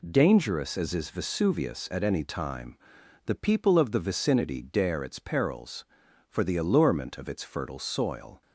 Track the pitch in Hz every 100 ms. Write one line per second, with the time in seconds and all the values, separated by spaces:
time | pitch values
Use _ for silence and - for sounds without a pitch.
0 | 85 135 160 214 117 80 71 - 80 87
1 | 76 90 - - 202 90 64 57 - 90
2 | 101 92 71 - 73 64 60 - - -
3 | - _ - 104 - 214 202 175 131 110
4 | 85 - - 127 78 64 64 104 92 78
5 | 65 - - 151 92 60 60 - - _
6 | _ _ _ - 92 87 82 127 156 80
7 | 64 - 69 67 - - 65 67 - -
8 | 107 60 55 - _